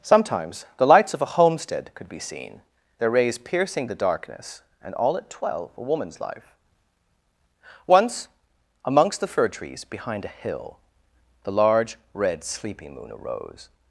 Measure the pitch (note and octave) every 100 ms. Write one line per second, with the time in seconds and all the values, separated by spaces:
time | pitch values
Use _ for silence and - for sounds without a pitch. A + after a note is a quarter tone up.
0 | - G#3+ G#3+ G2 E2 F2+ - - C3 F3
1 | G#3+ C#3 C#3 - E3+ D#3+ - D2 - -
2 | F2+ D#2+ - D2 A1 G1+ _ _ _ _
3 | A#2 B2 A#2+ A2+ - F3 F#3 - B2+ F#2+
4 | F#2+ D#2+ - - - - _ _ - -
5 | B2 F3 - - - E3 - - B2 D#3
6 | F#2 D2+ G1+ - _ _ _ _ _ _
7 | _ _ _ _ _ _ - - - F#3
8 | A#3 - - _ _ _ _ _ - C#3+
9 | F#3 - G3 - A2 - D2+ C2 - G2+
10 | - G#2+ - - A2 C#2 - - _ _
11 | _ _ _ _ - G2 G#2+ A2+ A2+ -
12 | _ G2+ G2 E2 - - A2 F#2+ D2 C2+
13 | A#1 G#1+ - A1 G1+ G1+ - _ _